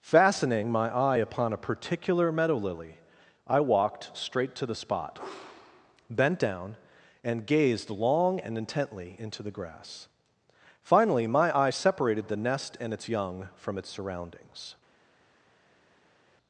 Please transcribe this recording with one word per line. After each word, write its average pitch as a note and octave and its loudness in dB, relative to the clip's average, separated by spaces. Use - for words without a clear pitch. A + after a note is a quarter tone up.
Fastening C#3 4
my A2+ 2
eye B2+ 2
upon A2+ 0
a G2+ -4
particular E3+ -2
meadow D#3+ 2
lily, E2 -6
I C3+ 2
walked G#2+ 2
straight - -4
to C3+ -4
the A2+ -4
spot, - -6
bent C#3 2
down, G2 -2
and A#2 -4
gazed C#3+ 2
long D3+ 0
and A2+ -6
intently G#2 -6
into A2 -10
the G#2 -8
grass. F2 -14
Finally E3 4
my C#3+ 4
eye C3+ 4
separated A#2 0
the G#2+ -2
nest B2+ -4
and A2+ -6
its - -10
young F#2+ -4
from G2+ -6
its F#2 -8
surroundings. - -12